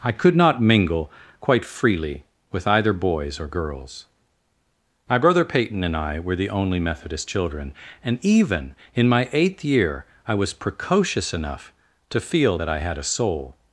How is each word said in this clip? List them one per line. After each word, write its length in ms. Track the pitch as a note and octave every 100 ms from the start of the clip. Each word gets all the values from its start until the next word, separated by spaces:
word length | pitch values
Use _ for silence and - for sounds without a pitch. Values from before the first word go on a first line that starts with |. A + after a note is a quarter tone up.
I 80 | A#2+
could 240 | A2+ F3+
not 260 | E3+ E3+ B2
mingle 500 | A2 A2 F2 E2 D2+ - - _
quite 260 | - A#2+
freely 580 | - - B2 F2 D#2 C#2 _ _ _
with 160 | F#2+ G#2
either 260 | G#2+ G#2+
boys 460 | F#2 F#2 D#2+ D2 C#2+
or 80 | C#2+
girls. 580 | F2 D#2 C2+ C2 - - _ _ _ _ _ _ _ _ _ _
My 80 | B2
brother 260 | D#3+ F3
Peyton 400 | - C3 A2 G2+
and 120 | F2+
I 240 | D#2+ D2+ D2+
were 160 | F2
the 140 | F2+ G2
only 300 | G2+ F#2+ F2+
Methodist 500 | E2 D#2+ - D#2+ -
children, 460 | G2+ F2 D2 C#2+ - - -
and 160 | B2+ A#2+
even 540 | G3 A3 F#3 F2 C2 - -
in 120 | - B2
my 220 | A#2+ B2+
eighth 300 | D3 F#3 F#3+
year 420 | D3 C3+ E2+ C#2 - _ -
I 80 |
was 180 | G#2 G2
precocious 800 | - G2+ - - G3 F3+ - -
enough 400 | F2 D2+ C2+ - _ _ _ _
to 120 | A#2
feel 380 | - E3+ C3 E2+
that 120 | D#2+
I 100 | D#2
had 200 | E2+ D2
a 60 |
soul. 520 | C#2+ - A2+ D#2 C2+ - _